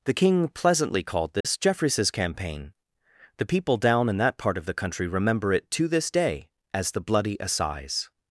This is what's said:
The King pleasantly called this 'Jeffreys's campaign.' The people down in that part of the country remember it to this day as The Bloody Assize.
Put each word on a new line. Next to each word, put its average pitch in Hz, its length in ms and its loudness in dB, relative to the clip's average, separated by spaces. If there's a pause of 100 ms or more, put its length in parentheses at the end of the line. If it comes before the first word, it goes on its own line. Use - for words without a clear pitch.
The 131 100 0
King 185 320 4
pleasantly 156 560 0
called 82 300 -2
this - 240 -2
'Jeffreys's 156 520 2
campaign.' 78 640 -4 (640)
The - 80 -2
people 165 320 2
down 120 320 4
in 98 80 0
that 117 200 0
part 95 200 0
of 80 80 -8
the 90 80 -4
country 90 340 -4
remember 101 460 0
it - 180 0
to 165 160 0
this 160 220 0
day 139 400 -2 (240)
as 95 180 -2
The 101 100 -4
Bloody 104 380 0
Assize. 73 720 -4 (200)